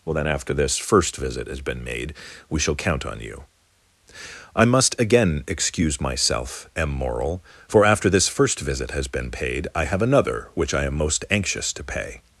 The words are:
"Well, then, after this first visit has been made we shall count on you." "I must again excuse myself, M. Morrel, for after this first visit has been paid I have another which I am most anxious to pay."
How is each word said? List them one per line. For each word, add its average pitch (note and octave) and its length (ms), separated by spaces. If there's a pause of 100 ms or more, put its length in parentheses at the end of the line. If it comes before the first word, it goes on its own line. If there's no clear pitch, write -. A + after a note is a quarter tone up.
"Well, D#2+ 120
then, D2+ 120
after D2 260
this C#2 240
first - 380
visit B1 320
has C#2 140
been B1+ 220
made A#1+ 320 (340)
we D#2 100
shall D#2 160
count D2 300
on G#1 140
you." A1 260 (1080)
"I - 100
must B2 340
again G#2 480
excuse - 540
myself, B1+ 760
M. D#2+ 140
Morrel, C2 540 (240)
for G#2 180
after G#2 240
this F2+ 180
first - 320
visit C2 300
has C#2 180
been B1 220
paid B1+ 460
I E2 100
have F#2+ 160
another A2+ 540
which D#2+ 180
I C#2+ 120
am C#2 100
most D2+ 340
anxious - 440
to - 100
pay." - 400 (160)